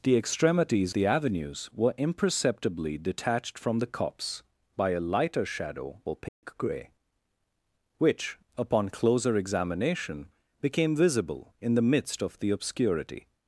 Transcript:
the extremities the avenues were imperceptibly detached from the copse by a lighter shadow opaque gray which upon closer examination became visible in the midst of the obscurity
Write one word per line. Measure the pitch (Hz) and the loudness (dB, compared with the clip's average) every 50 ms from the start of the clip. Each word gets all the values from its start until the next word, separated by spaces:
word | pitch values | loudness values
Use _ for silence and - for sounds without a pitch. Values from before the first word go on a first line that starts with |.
| - | 6
the | 131 127 | 6 4
extremities | 117 113 - - - 160 160 170 180 160 - 120 101 92 90 | 4 4 0 0 2 4 4 4 4 2 2 2 2 2 2
the | - 104 98 | 2 2 2
avenues | 98 123 156 151 131 98 85 76 73 69 - - - - | 4 2 2 0 0 -2 -2 -4 -6 -10 -12 -14 -12 -2
were | - 113 127 - | 0 0 0 2
imperceptibly | - 143 160 175 - 208 185 - - - 131 - - - 110 87 85 80 76 76 | 0 -2 -2 0 0 -2 0 0 0 0 0 0 0 -4 -4 -4 -2 -4 -4 -6
detached | 76 82 92 90 - - 127 113 120 - - _ | -4 -4 -4 -4 -2 -2 -2 -2 -2 -4 -8 _
from | - - 123 113 117 | -6 -4 -2 0 0
the | 120 | -2
copse | - - - 95 73 _ - - - - - _ _ _ _ _ _ _ | -4 -4 -4 -4 -4 _ -8 -12 -10 -10 -12 _ _ _ _ _ _ _
by | - 98 95 | -2 0 0
a | 90 87 | 0 0
lighter | 85 85 92 113 151 170 - 127 101 | -2 0 0 0 0 0 -2 -4 -4
shadow | - - - 85 76 76 69 65 69 - - _ | -4 -6 -8 -8 -8 -8 -10 -10 -12 -12 -10 _
opaque | 80 78 _ - - _ _ _ - _ | -8 -8 _ -8 -12 _ _ _ -20 _
gray | - - - 76 65 - - _ _ _ _ _ _ _ _ _ _ _ _ _ _ _ _ _ _ _ _ _ | -6 -4 -4 -4 -6 -10 -16 _ _ _ _ _ _ _ _ _ _ _ _ _ _ _ _ _ _ _ _ _
which | _ 156 156 - - - - - _ _ _ _ | _ 2 2 2 2 -6 -12 -12 _ _ _ _
upon | - 120 - - 110 104 95 | -8 -2 2 2 2 2 0
closer | - - - 113 123 123 120 127 110 | -2 2 4 4 4 4 2 2 2
examination | 104 95 95 101 92 90 87 87 87 113 156 180 - - - 78 73 71 - _ _ _ _ _ _ | 2 0 0 0 0 0 0 -2 -2 -2 -2 -2 -4 -6 -8 -10 -10 -12 -16 _ _ _ _ _ _
became | - 143 - 170 160 156 156 | -4 -2 0 2 2 2 4
visible | 147 175 180 139 113 90 76 73 65 - - _ _ | 4 4 4 4 2 -2 -2 -8 -10 -10 -18 _ _
in | 101 117 117 | 0 2 2
the | 120 | 4
midst | 117 117 147 135 - - - - | 4 4 4 2 0 -2 -6 -4
of | 101 90 - _ | -6 -6 -4 _
the | 107 101 | -2 -2
obscurity | 101 95 - - - - 127 104 87 78 67 - 60 50 _ _ _ _ _ | -2 -2 -4 -8 -2 0 2 2 2 0 -2 -6 -12 -16 _ _ _ _ _